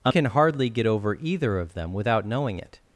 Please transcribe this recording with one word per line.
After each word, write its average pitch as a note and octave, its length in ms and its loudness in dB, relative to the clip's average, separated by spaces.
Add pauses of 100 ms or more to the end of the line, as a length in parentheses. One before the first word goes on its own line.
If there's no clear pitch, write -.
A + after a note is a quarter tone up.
A C3 80 2
can D3 200 2
hardly C#3 420 2
get A2+ 180 0
over G#2 300 0
either D3+ 420 -2
of E2+ 140 -6
them E2+ 200 -6
without G#2 320 0
knowing A#2 320 -2
it. - 220 -14 (160)